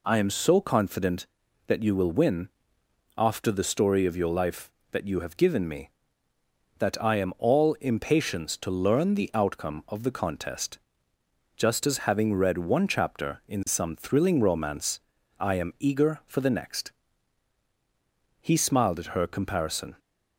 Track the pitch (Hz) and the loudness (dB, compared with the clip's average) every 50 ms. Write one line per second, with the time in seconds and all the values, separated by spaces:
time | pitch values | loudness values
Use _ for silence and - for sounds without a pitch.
0 | _ - 110 110 101 101 - - - - 175 202 - - 135 113 101 92 - 107 | _ 0 2 2 2 0 -2 0 4 4 4 4 4 2 2 2 2 2 -2 -2
1 | 90 92 90 87 - _ _ _ _ _ _ _ _ - 104 - 113 107 98 95 | 0 0 -2 -2 -6 _ _ _ _ _ _ _ _ -2 -2 0 2 0 2 2
2 | 92 85 80 113 170 156 92 85 92 - _ _ _ _ _ _ _ _ _ _ | 2 2 2 2 2 2 2 -2 -6 -8 _ _ _ _ _ _ _ _ _ _
3 | _ _ _ - 110 110 107 - - 117 101 98 92 - - - 107 98 98 98 | _ _ _ 0 0 0 0 0 -2 -2 0 0 -2 -2 0 2 2 4 4 4
4 | 95 90 82 90 87 82 85 90 90 87 - - - - _ _ _ _ - - | 2 2 0 0 -2 0 0 0 -2 -2 -4 -8 -18 -20 _ _ _ _ -6 -6
5 | - 101 95 87 85 87 - - 175 185 165 110 90 80 76 71 76 _ _ _ | -4 -2 -4 -4 -4 -6 -2 0 0 2 2 0 -2 -4 -6 -10 -12 _ _ _
6 | _ _ _ _ _ _ _ _ _ _ _ _ _ _ _ _ 110 95 - - | _ _ _ _ _ _ _ _ _ _ _ _ _ _ _ _ -4 -2 -2 -2
7 | - 110 110 104 95 92 - _ - 117 131 147 156 156 151 - - 131 117 107 | 0 0 2 2 0 -4 -4 _ 2 4 4 4 4 2 0 0 -2 -2 -2 -2
8 | - - 151 160 135 - - 87 80 - - - - 101 92 92 92 98 110 135 | 0 2 2 2 2 -2 -6 -6 -6 -8 -10 -8 -4 -4 -2 0 2 2 2 2
9 | 170 196 202 196 196 - - 110 101 95 - - - 78 78 78 - - 110 104 | 2 0 0 -2 -4 -2 0 0 0 0 -2 -4 -8 -8 -8 -8 -8 -10 -10 -4
10 | 117 131 123 - - 85 73 - - 65 62 - - - - _ _ _ _ _ | -4 -6 -4 -2 -4 -4 -4 -6 -8 -10 -8 -8 -8 -10 -10 _ _ _ _ _
11 | _ _ _ _ _ _ _ _ _ _ _ - - 110 117 - - 147 135 - | _ _ _ _ _ _ _ _ _ _ _ 2 2 2 2 2 -2 -2 -2 0
12 | - - 101 104 110 107 104 92 95 92 85 87 85 85 117 165 196 185 - - | 0 0 2 2 2 2 2 2 2 2 2 0 0 0 2 2 2 0 0 -2
13 | 87 - _ - 76 71 73 - _ - 101 101 98 - - - 92 82 78 - | -2 -2 _ -6 -6 -6 -6 -10 _ -8 -8 -6 -4 -4 -2 -4 -4 -6 -6 -10
14 | - - 127 143 170 190 180 139 110 95 85 80 78 73 76 - - - - - | -4 0 2 2 4 4 4 4 4 4 4 2 -2 -4 -6 -6 -6 -6 -8 -8
15 | _ _ _ _ _ _ _ _ 98 101 95 90 85 87 - _ - 139 139 135 | _ _ _ _ _ _ _ _ -2 -2 0 0 -2 -4 -6 _ -2 -2 2 2
16 | 147 156 156 - _ _ - 139 131 139 120 85 71 - - - - - _ _ | 2 2 0 -4 _ _ -4 -2 0 0 0 0 -4 -6 -10 -10 -10 -10 _ _
17 | _ _ _ _ _ _ _ _ _ _ _ _ _ _ _ _ _ _ _ _ | _ _ _ _ _ _ _ _ _ _ _ _ _ _ _ _ _ _ _ _
18 | _ _ _ _ _ _ _ _ _ - 165 156 - - 139 127 117 98 87 85 | _ _ _ _ _ _ _ _ _ 2 2 2 2 2 4 4 4 4 0 -2
19 | 87 - - 95 87 - - 107 98 - 101 87 80 78 - - - - - _ | -6 -4 -2 -2 -2 0 -2 -4 -4 -2 -2 -2 -2 -2 -4 -6 -8 -10 -14 _
20 | _ _ _ _ _ _ _ | _ _ _ _ _ _ _